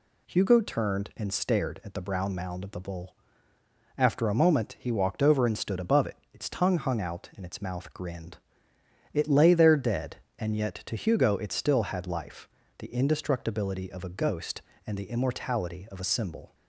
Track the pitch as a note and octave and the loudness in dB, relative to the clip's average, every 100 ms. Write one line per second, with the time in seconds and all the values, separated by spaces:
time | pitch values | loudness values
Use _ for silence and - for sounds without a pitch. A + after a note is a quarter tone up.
0 | _ _ _ F3 G3 A#3+ A3 - G#2+ G2 | _ _ _ 0 6 4 4 -2 0 0
1 | G2+ - G2+ - - G#2+ D#2+ D#2 G#2 F#2+ | -4 -6 -6 -4 0 0 0 -6 -8 -8
2 | F2+ F#2+ G2 F#2 F2+ F2+ G2 F#2+ F2+ F#2 | -4 -2 -2 -4 -6 -6 -6 -8 -6 -8
3 | F2+ _ _ _ _ _ _ _ _ - | -10 _ _ _ _ _ _ _ _ 2
4 | B2+ - A2 G#2+ F3 C#3+ - - B2+ A2 | 2 2 0 4 4 4 -2 -6 -4 0
5 | F#2+ - C#3+ C#3+ A#2+ G#2+ - F2+ F2+ C#3+ | 0 2 4 4 2 0 -2 -4 2 2
6 | A#2 - _ - - - F#3 F3 C3 A#2 | 2 -8 _ -14 -12 0 2 2 0 -2
7 | F2+ F2 - - F2+ - G2 F2+ - - | -2 -6 -10 -12 -12 -6 -6 -6 -8 -10
8 | F2+ E2+ E2 - _ _ _ _ _ _ | -8 -8 -12 -16 _ _ _ _ _ _
9 | _ D3 D3+ C#3+ E3+ E3+ D#3+ D3+ B2 E2+ | _ -2 4 6 8 8 6 6 2 -2
10 | D2+ - _ _ G#2+ G#2+ G#2+ - - - | -4 -14 _ _ -4 0 -2 -4 -8 -4
11 | - A3+ A#2+ G2+ G#2 - - C3+ G#2 F#2+ | 0 2 2 2 -4 -2 2 2 0 -4
12 | F2+ E2+ - - - _ _ - - B2 | -4 -6 -6 -16 -20 _ _ -16 -6 -2
13 | C#3 D#3 - C3 - G#2 G2 F#2+ F#2 F#2 | 0 0 0 -2 -2 -2 -2 -4 -6 -8
14 | F2+ F#2+ D3+ E2+ - - _ _ - G2+ | -8 -4 -2 -2 -8 -12 _ _ -8 -6
15 | G2+ A#2 C3 - - A#2+ F2 E2+ G2 F#2 | -4 -2 -2 -4 -4 -2 -2 -8 -12 -8
16 | F2+ - G2 C#2+ D2 _ | -4 -2 -4 -6 -16 _